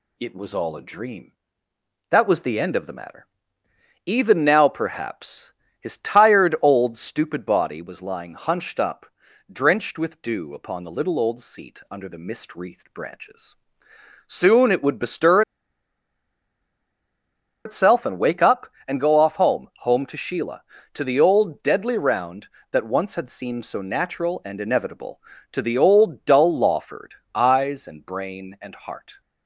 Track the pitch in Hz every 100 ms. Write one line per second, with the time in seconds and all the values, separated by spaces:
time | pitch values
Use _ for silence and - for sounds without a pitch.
0 | _ _ 117 92 98 98 85 76 - 82
1 | 123 101 - _ _ _ _ _ _ _
2 | _ 196 202 165 135 110 175 110 73 64
3 | - - _ _ _ _ _ _ _ _
4 | - 233 220 180 147 151 143 - 104 -
5 | 76 - - - - _ _ _ - -
6 | - 208 220 202 175 160 147 131 123 117
7 | - - 156 147 104 101 80 78 87 90
8 | 92 90 87 82 - 175 - - 95 -
9 | - _ _ _ _ 95 139 208 - -
10 | 160 - 117 107 76 71 - 90 85 92
11 | 165 156 113 120 - - 67 - _ 101
12 | 92 85 87 117 - 82 90 - _ -
13 | - - - - - _ _ _ _ -
14 | - _ _ - 180 233 254 180 143 120
15 | 120 - 165 190 220 _ _ _ _ _
16 | _ _ _ _ _ _ _ _ _ _
17 | _ _ _ _ _ _ - - 190 240
18 | 113 90 123 175 175 254 - _ - 135
19 | 147 151 156 - 170 82 65 _ 127 123
20 | 135 - - 175 101 - _ - _ -
21 | 131 127 170 202 202 143 139 190 220 226
22 | 139 107 87 92 - _ _ 131 110 131
23 | 190 - - - 123 120 113 107 95 120
24 | 180 - 170 180 98 101 104 123 101 -
25 | - - - - _ - 117 120 170 202
26 | 214 127 - 139 170 151 104 78 - -
27 | - - _ 107 123 131 139 143 - 78
28 | - 92 95 95 95 98 101 95 - -
29 | - - _ _